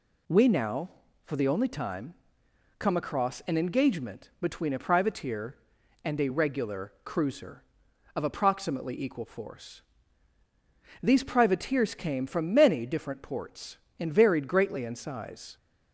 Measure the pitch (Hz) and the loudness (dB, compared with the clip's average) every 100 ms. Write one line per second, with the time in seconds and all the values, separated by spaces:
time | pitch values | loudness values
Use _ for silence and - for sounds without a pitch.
0 | _ _ _ 170 254 165 110 120 180 - | _ _ _ 6 6 4 0 -4 -8 -14
1 | _ _ - 143 135 165 254 - 113 92 | _ _ -8 0 0 2 -2 -2 -6 -6
2 | 131 - _ _ _ _ _ _ 214 175 | -10 -16 _ _ _ _ _ _ 0 0
3 | - 147 123 - - 160 175 214 285 175 | -2 -2 -2 -4 -2 0 0 2 2 2
4 | 120 98 - _ 170 - 156 131 - 175 | -6 -10 -20 _ -6 -4 -4 -4 2 2
5 | 202 - 139 110 113 - _ _ _ _ | 2 -4 -6 -6 -8 -14 _ _ _ _
6 | 165 151 139 131 151 135 110 98 101 _ | -6 -2 0 0 0 0 -4 -6 -8 _
7 | - - 147 - 92 - _ _ _ _ | -6 -2 -2 -4 -14 -18 _ _ _ _
8 | _ - 143 - 196 190 - 131 135 - | _ -4 -4 2 2 2 -4 -6 -6 -6
9 | 135 - 110 - 104 - - - _ _ | -6 -6 -10 -10 -12 -14 -18 -20 _ _
10 | _ _ _ _ _ _ _ _ _ - | _ _ _ _ _ _ _ _ _ -4
11 | 175 262 - 247 226 185 - 269 214 - | 2 2 4 2 4 4 0 0 0 -2
12 | 170 135 131 170 160 240 294 139 120 156 | -4 -4 -2 -2 2 6 6 6 -2 -4
13 | - 139 - 123 87 - - - _ _ | -6 -10 -6 -6 -6 -12 -18 -18 _ _
14 | 165 156 226 160 135 185 196 151 117 117 | 0 6 6 6 2 2 2 -2 -6 -8
15 | - 127 104 90 - - _ _ _ | -8 -8 -10 -12 -18 -20 _ _ _